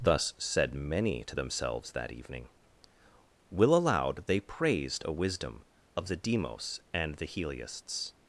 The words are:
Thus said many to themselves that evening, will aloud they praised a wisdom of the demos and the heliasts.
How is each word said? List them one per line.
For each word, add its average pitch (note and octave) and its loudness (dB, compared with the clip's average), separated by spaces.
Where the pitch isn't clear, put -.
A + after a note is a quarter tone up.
Thus E2 4
said - 0
many C#2+ 0
to - -10
themselves B1+ -4
that A#1+ -6
evening, B1 -10
will A2+ 6
aloud E2+ 2
they F#2+ 4
praised F#2 0
a D#2+ -2
wisdom E2+ -2
of E2+ -4
the F#2 0
demos E2+ -2
and D#2+ 0
the D#2+ -6
heliasts. - -6